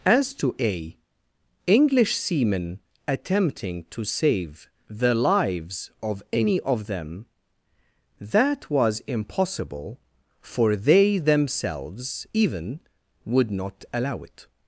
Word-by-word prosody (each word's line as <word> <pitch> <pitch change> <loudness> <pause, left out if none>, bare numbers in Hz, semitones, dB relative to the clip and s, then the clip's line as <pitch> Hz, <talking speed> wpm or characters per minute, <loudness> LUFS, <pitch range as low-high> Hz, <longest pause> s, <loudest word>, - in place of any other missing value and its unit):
As 260 +7 +5
to - - -1
a 90 -9 -2 0.7
English 250 +2 +6
seamen 100 - -1 0.3
attempting 135 - -1
to 115 - -6
save 90 - -1 0.2
the 120 +3 +1
lives 95 -6 0
of 105 -2 -5
any 110 -2 +2
of 120 -6 -2
them, 90 +1 -7 0.9
that 250 - +1
was 115 -7 +2
impossible, 115 - -4 0.4
for 110 -3 +1
they 195 - +5
themselves 130 - -1
even 150 - -1 0.4
would 125 0 +2
not 95 0 -6
allow 125 +3 -3
it. - - -19
115 Hz, 100 wpm, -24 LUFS, 95-155 Hz, 0.9 s, English